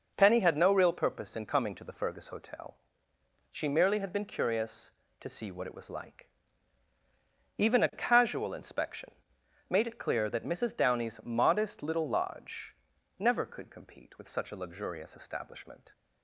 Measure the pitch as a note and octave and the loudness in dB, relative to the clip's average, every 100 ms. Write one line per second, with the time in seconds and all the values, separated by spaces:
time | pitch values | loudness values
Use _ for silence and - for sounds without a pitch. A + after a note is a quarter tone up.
0 | _ - G3+ A#3 F#3 D3 F3+ G3+ F3+ E3+ | _ 6 6 8 4 4 4 6 4 4
1 | C#3 - G#2 A2+ G#2+ C#3 A2+ F#2 F2+ - | -2 -2 -8 -6 0 0 0 -6 -12 -4
2 | F#2 F2 - F2+ - - - _ _ _ | -4 -4 -12 -12 -12 -12 -12 _ _ _
3 | _ _ _ _ _ - D3 D3 F#3 G#3 | _ _ _ _ _ -4 0 4 4 2
4 | F#3+ G3 G#3 - B2 A2+ A2 - - _ | -2 -4 -4 -2 0 0 -2 -6 -14 _
5 | _ _ - - G#2 F2+ F#2 - - D#2 | _ _ -6 -6 -6 -6 -8 -8 -8 -8
6 | E2 - - _ _ _ _ _ _ _ | -10 -18 -20 _ _ _ _ _ _ _
7 | _ _ _ _ _ - G#3+ A3+ D#3+ - | _ _ _ _ _ 0 4 4 4 0
8 | - A#3+ A#3+ C#3 G#2 E2 - - D#2+ - | 4 6 6 0 -2 -4 -4 -2 -2 -6
9 | - _ _ _ _ _ _ F#3 A#3 - | -14 _ _ _ _ _ _ 0 0 -4
10 | - A#2+ G#2+ A2+ C3+ F3 A#3 - C3 A#2+ | 0 2 2 -2 -2 -2 -2 2 2 4
11 | A#2 - A#2+ A#2 C#3 F#3 G#3+ - D3 D#3+ | 0 -4 -4 2 4 2 -2 -4 -2 -2
12 | D3+ G2+ - - - - - _ _ _ | 0 0 -2 -6 -12 -12 -12 _ _ _
13 | _ _ G#3+ G#3 B2+ - F2+ - F#2 - | _ _ 0 0 -4 -8 -12 -14 -18 -20
14 | - - G2+ - - G2 F2+ F2+ G2+ E2 | -20 -16 -6 -6 -4 -8 -8 -6 -6 -6
15 | D#2 - - D2 - - - - - _ | -10 -14 -10 -8 -8 -14 -16 -18 -20 _
16 | _ _ | _ _